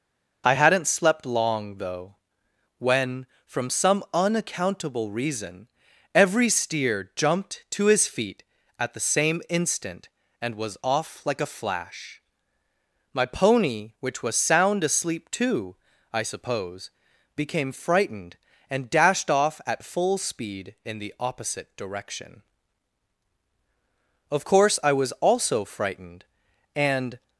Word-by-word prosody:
I 125 - +8
hadn't 150 +5 +6
slept 155 -3 +3
long 115 -4 -2
though 90 +2 -9 0.6
when, 130 0 +1 0.2
from 125 -1 -5
some 195 +1 +3
unaccountable 180 - -1
reason, 110 - -5 0.5
every 220 +5 +6
steer 120 - +1
jumped 165 +6 -1
to 205 0 0
his 210 -1 +7
feet 105 -6 -7 0.3
at - - -3
the - - -13
same 160 +3 +2
instant 170 - -2 0.3
and 120 -2 -5
was 110 -3 -7
off 140 +5 -2
like - - -3
a - - -1
flash. - - -8 0.9
My 125 0 +1
pony 140 - +2
which 130 0 -6
was 115 -2 -3
sound 185 - +4
asleep 165 +2 0
too, 205 - -2 0.4
I - - -1
suppose, 90 +1 -6 0.5
became 150 -2 -2
frightened 120 - -1 0.3
and 135 -2 -5
dashed 180 +9 +5
off 150 +1 +2
at - - -4
full 185 +2 -1
speed 100 - -7
in 110 -1 -9
the 105 -1 -10
opposite 125 +1 -6
direction. 100 +1 -10 1.9
Of 145 -1 -2
course 205 +4 +5
I 145 -1 +4
was 135 -2 0
also 225 - +3
frightened 90 -2 -7 0.5
and 130 -4 0
135 Hz, 120 wpm, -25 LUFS, 110-175 Hz, 1.9 s, I